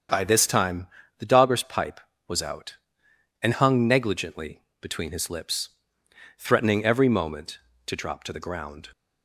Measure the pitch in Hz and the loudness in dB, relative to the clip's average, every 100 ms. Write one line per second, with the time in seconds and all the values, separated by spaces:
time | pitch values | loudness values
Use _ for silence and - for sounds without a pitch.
0 | - 95 92 110 - 113 92 90 92 - | -4 -4 2 2 4 2 0 -4 -10 -20
1 | _ _ 107 127 131 120 - - 78 - | _ _ 4 6 6 2 -2 -4 -6 -10
2 | _ _ _ 85 78 73 - - _ _ | _ _ _ -6 -6 -10 -12 -20 _ _
3 | _ _ _ _ 110 113 135 127 117 131 | _ _ _ _ -4 2 4 4 4 2
4 | 117 90 82 80 76 71 _ _ - - | 0 -4 -6 -10 -14 -14 _ _ -10 -8
5 | 80 80 - 82 - - - _ _ _ | -6 -6 -8 -8 -6 -8 -8 _ _ _
6 | _ _ - _ - 123 107 104 110 120 | _ _ -20 _ 0 2 4 2 2 4
7 | 135 104 80 76 78 - _ _ - - | 4 4 0 -8 -14 -18 _ _ -10 -8
8 | 85 71 - 90 85 87 73 73 - _ | -8 -10 -10 -12 -10 -10 -10 -14 -20 _
9 | _ _ | _ _